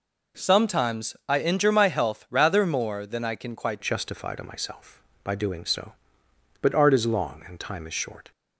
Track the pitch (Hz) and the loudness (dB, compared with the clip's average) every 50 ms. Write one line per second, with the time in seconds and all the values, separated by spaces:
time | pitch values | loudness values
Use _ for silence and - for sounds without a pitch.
0 | _ _ _ _ _ _ _ - - - 185 208 226 208 - 160 123 117 113 110 | _ _ _ _ _ _ _ -6 2 4 6 6 4 2 0 0 0 0 -2 -4
1 | 113 - - - _ - 143 143 123 165 180 190 190 208 214 214 202 185 131 147 | -8 -10 -12 -12 _ -2 -2 0 2 0 0 2 2 4 6 6 4 4 4 2
2 | 123 110 107 - - _ 120 127 147 160 165 208 202 175 151 131 117 110 104 101 | 0 0 0 -4 -12 _ 2 4 4 6 6 4 2 2 0 0 0 -2 -2 -6
3 | 104 101 113 117 117 113 113 - - 120 117 - - 117 110 104 - - 113 104 | -6 -6 -6 -4 -2 -4 -4 -4 -6 -10 -8 -4 -4 -4 -4 -4 -2 -2 -2 -2
4 | - - 98 - - 50 - - - - - - - - - - - - - _ | -2 -6 -8 -8 -6 -8 -8 -8 -10 -12 -10 -10 -10 -10 -10 -16 -18 -20 -20 _
5 | _ _ _ _ _ - 101 101 104 98 90 85 87 - - - 92 - - _ | _ _ _ _ _ -6 -4 -2 -2 -4 -4 -6 -6 -6 -6 -6 -6 -14 -18 _
6 | _ _ _ _ _ _ _ _ _ _ _ _ - 139 - - 147 147 139 123 | _ _ _ _ _ _ _ _ _ _ _ _ 0 0 4 6 6 6 6 4
7 | 110 117 113 101 87 71 - 80 - 92 90 87 - - 101 87 80 80 - - | 2 0 0 0 -2 -4 -8 -14 -16 -16 -14 -12 -10 -10 -8 -8 -8 -8 -8 -8
8 | - - - - _ - _ _ _ _ _ | -8 -8 -12 -18 _ -20 _ _ _ _ _